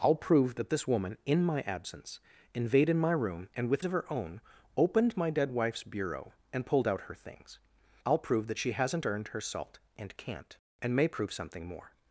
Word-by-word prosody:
I'll 155 - +7
prove 140 -6 +4
that - - -5
this 155 -1 0
woman, 110 -4 0
in 160 +5 +4
my 155 -5 +1
absence, 95 -3 -8 0.4
invaded 135 +7 +5
my 165 0 +3
room, 95 - -1
and 120 -1 -1
with 140 +7 +1
of 185 - -1
her 180 - -2
own 80 +1 -5 0.3
opened 225 +5 +4
my 170 -2 +1
dead 145 -4 +1
wife's 115 -2 -1
bureau 95 -4 -6 0.2
and 130 -1 -4
pulled 135 -6 +3
out 95 - -1
her - - -12
things. - - -17 0.5
I'll - - +4
prove 110 0 0
that 110 - -4
she 125 - 0
hasn't 140 +6 0
earned 105 +1 -2
her - - -6
salt - - -6 0.2
and - - -12
can't, - - -11 0.2
and 125 +1 0
may 150 +3 +6
prove 105 - -4
something 85 - -8
more. 90 - -13
130 Hz, 205 wpm, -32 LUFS, 110-160 Hz, 0.5 s, I'll